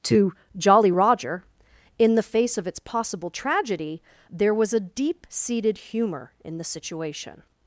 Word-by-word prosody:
To 195 -4 +4 0.2
Jolly 200 +2 +7
Roger, 185 -1 +2 0.5
in 225 0 +5
the 225 - +4
face 235 +4 0
of 210 -4 -5
its 180 - -7
possible 220 -7 -3
tragedy, 170 - -3 0.3
there 205 +4 +1
was 220 -1 +2
a 225 - +2
deep 270 - -5
seated 220 -4 0
humor 195 - -6
in 160 +1 -11
the 165 - -9
situation. 160 -1 -8
205 Hz, 150 wpm, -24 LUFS, 170-225 Hz, 0.5 s, Jolly